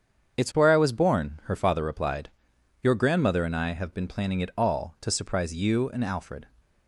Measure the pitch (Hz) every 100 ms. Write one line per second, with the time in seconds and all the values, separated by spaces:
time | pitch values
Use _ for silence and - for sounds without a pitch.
0 | _ _ _ - - 156 151 160 151 117
1 | 180 110 73 76 - 92 95 82 78 -
2 | 73 71 76 _ _ _ _ _ 123 117
3 | 131 175 120 87 82 82 85 85 90 -
4 | 92 - 98 92 90 - 113 71 71 -
5 | - - 101 95 85 82 104 113 127 120
6 | 101 90 - 73 - _ _ _